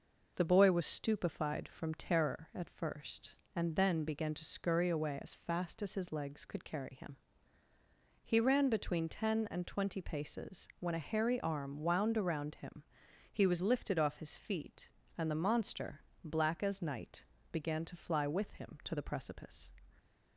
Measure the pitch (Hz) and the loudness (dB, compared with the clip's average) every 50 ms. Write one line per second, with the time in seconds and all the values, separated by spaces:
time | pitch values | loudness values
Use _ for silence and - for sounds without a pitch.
0 | _ _ _ _ _ _ _ - 175 160 180 185 196 190 180 170 165 - - - | _ _ _ _ _ _ _ -2 4 8 10 10 10 10 8 4 2 0 -2 0
1 | - 226 220 - - 165 - - 156 147 147 - 151 - - - - 160 165 - | 0 0 0 2 0 -2 0 0 -2 0 0 -2 -4 -8 -8 -6 -4 -4 -4 -6
2 | - - 175 165 156 139 - - 160 - - 202 170 - - - 170 156 - 147 | 0 2 4 4 4 2 0 -4 -10 -10 -8 -8 -8 -8 -6 -4 -4 -4 -4 -6
3 | - - - - - - - _ _ _ _ 170 170 170 156 180 190 190 175 160 | -8 -10 -10 -8 -10 -12 -12 _ _ _ _ 0 0 2 2 2 2 4 4 2
4 | 151 156 147 - 156 156 156 - - - - - - 180 165 170 180 180 170 151 | 0 -2 -2 -2 -2 -2 -2 -4 -4 -6 -6 -2 0 2 2 4 4 2 2 2
5 | 156 151 139 - - - - - - - 170 175 180 170 - - 208 190 - 196 | 0 -2 -2 -4 -6 -10 -12 -10 -4 -2 -2 -2 -2 -4 -4 -6 -6 -4 -2 -4
6 | 180 - 160 151 143 143 143 - - - - 165 - - - 143 135 131 135 - | -4 -2 -4 -4 -4 -4 -8 -10 -12 -8 -8 -8 -6 -4 -6 -4 -4 -6 -10 -12
7 | - - 135 - _ _ _ _ _ _ _ _ _ _ _ _ _ _ _ _ | -14 -14 -14 -16 _ _ _ _ _ _ _ _ _ _ _ _ _ _ _ _
8 | _ _ _ _ _ - 226 226 226 254 269 285 277 262 233 208 - - 190 165 | _ _ _ _ _ 2 2 4 6 6 4 4 4 2 2 0 0 0 0 0
9 | 165 165 - - 226 220 220 220 220 - - 180 175 - - - 226 196 - 190 | 0 -2 -2 0 0 2 2 2 0 0 -2 -4 -4 -2 -2 -2 -2 0 -2 -4
10 | - - - 143 151 - - - - - 185 - - - _ _ - 175 165 165 | -6 -4 -4 -4 -4 -4 -6 -8 -8 -8 -8 -10 -10 -10 _ _ -4 -2 -2 -2
11 | - - - 214 220 240 247 233 - 165 160 147 139 139 143 147 151 170 175 185 | -2 -2 0 0 2 2 0 0 0 -2 -2 -2 -4 -4 -6 -2 0 2 2 4
12 | 208 226 226 220 190 180 160 147 147 151 - - - - - - - _ - - | 2 2 2 2 2 2 0 0 -2 -4 -6 -6 -10 -10 -10 -14 -20 _ -20 -20
13 | - - - - - - - - 196 185 175 165 180 208 254 247 - - 185 160 | -20 -20 -20 -20 -20 -10 2 4 4 4 4 2 2 2 2 0 2 -2 2 2
14 | 151 147 - - 156 - - - - - 202 160 - - _ - - - _ - | 2 0 0 -4 -10 -10 -10 -12 -6 -4 -4 -4 -4 -8 _ -12 -12 -12 _ -20
15 | _ - - - 165 160 156 156 170 196 233 240 214 - - - 123 - - - | _ -14 -4 -2 0 0 2 2 2 4 2 2 2 0 -4 -4 -6 -6 -8 -12
16 | - - - - - 156 160 160 156 156 165 - 208 202 196 - 180 151 131 104 | -18 -20 -20 -12 -10 -2 2 2 2 2 2 2 0 -2 0 0 -2 -2 -2 -2
17 | - - - - - _ - _ _ - - 160 147 165 156 156 165 - - - | -6 -8 -10 -12 -12 _ -20 _ _ -6 -6 -4 -2 0 -2 -2 -2 -4 -8 -12
18 | - - 165 151 147 147 151 190 214 - - - 135 - 143 - - - - 147 | -4 0 0 2 2 2 0 0 -2 -4 -6 -10 -10 -10 -10 -12 -6 -4 -4 -4
19 | - - 147 135 - - - - - - - - - - - - - - - - | -2 -2 -4 -4 -4 -8 -10 -10 -10 -12 -10 -10 -10 -12 -14 -20 -20 -20 -20 -20
20 | _ _ _ _ _ _ _ | _ _ _ _ _ _ _